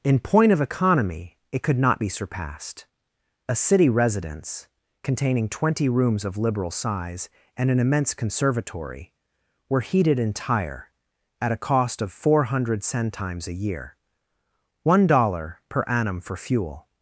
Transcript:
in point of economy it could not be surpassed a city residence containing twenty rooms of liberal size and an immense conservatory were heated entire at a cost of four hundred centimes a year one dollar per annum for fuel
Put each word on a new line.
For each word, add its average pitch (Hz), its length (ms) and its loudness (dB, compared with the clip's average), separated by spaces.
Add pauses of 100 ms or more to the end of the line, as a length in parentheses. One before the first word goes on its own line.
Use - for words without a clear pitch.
in 135 140 4
point 214 340 6
of 160 100 4
economy 113 760 0 (140)
it - 100 -4
could 139 160 2
not 127 240 2
be 107 80 0
surpassed 90 760 -10 (640)
a 120 60 0
city 185 340 4
residence 101 760 -2 (360)
containing 127 480 0
twenty 156 400 0
rooms 120 340 2
of 98 140 -4
liberal 104 320 -2
size 90 600 -6 (260)
and 131 160 0
an 127 80 4
immense 135 340 0
conservatory 98 1000 -4 (580)
were 135 100 2
heated 160 400 2
entire 101 720 -4 (500)
at 117 100 -2
a 110 120 -4
cost 127 400 0
of 98 80 -6
four 151 320 2
hundred 117 400 -2
centimes 101 640 -6
a 87 60 -8
year 90 420 -6 (880)
one 185 240 6
dollar 95 600 2
per - 200 -2
annum 110 340 -2
for 95 140 -8
fuel 85 520 -4 (140)